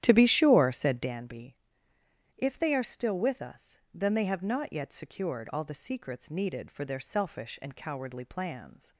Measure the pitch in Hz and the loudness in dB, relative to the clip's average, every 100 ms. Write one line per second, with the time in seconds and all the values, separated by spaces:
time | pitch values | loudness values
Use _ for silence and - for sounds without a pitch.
0 | - 220 240 - 302 208 127 - 147 123 | 8 8 8 6 8 8 8 2 0 0
1 | 131 120 120 117 120 _ _ _ _ _ | -4 -6 -10 -12 -14 _ _ _ _ _
2 | _ _ _ _ 269 - 330 277 233 - | _ _ _ _ -4 0 0 2 0 -2
3 | 233 185 240 254 127 - - - _ 165 | -2 0 -2 -2 -10 -12 -18 -20 _ -4
4 | 202 214 190 185 190 254 302 151 139 - | 0 2 0 -2 -2 -4 -4 -8 -6 -8
5 | - - 185 123 113 147 151 143 - 254 | -8 -6 -4 -4 -6 -8 -6 -10 -8 -8
6 | - 123 - 160 196 135 85 - 139 131 | -8 -10 -8 -4 -4 -4 -10 -10 -8 -6
7 | - 208 196 - 113 - 143 - - 139 | -4 -4 -4 -8 -12 -12 -12 -10 -10 -8
8 | 131 123 123 - 185 127 73 - - | -8 -10 -10 -8 -8 -8 -14 -18 -20